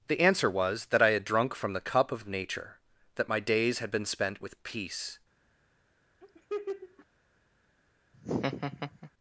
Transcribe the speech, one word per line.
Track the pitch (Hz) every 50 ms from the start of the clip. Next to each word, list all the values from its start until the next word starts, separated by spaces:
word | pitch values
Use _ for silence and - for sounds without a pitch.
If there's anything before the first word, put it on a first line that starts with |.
| _
The | - 160 135
answer | 165 185 190 - - 107
was | 90 95 92 92 101 110 -
that | _ - 113
I | 113 110
had | 110 101 98
drunk | - 110 110 123 131 -
from | - - 101 95
the | 92
cup | - - - 127 131 -
of | 131 113 104
nature, | 104 98 95 92 - - - - - - _ _ _ _ _ _ _ _
that | - 117
my | - 107 110
days | 98 117 110 110 113 120 123 -
had | 117 101
been | 110 107 104
spent | - - - 104 95 101 -
with | 98 98 - _ _
peace. | - - 113 98 92 - - - - - - _ _ _ _ _ _ _ _ _ _ _ _ _ _ _ _ _ _ _ _ 349 415 _ 330 _ _ 415 415 403 392 392 - 381 359 _ - - _ _ _ _ _ _ _ _ _ _ _ _ _ _ _ _ _ _ _ _ _ _ - - - - - - 139 135 131 143 139 - - 147 139 - - - 151 _ _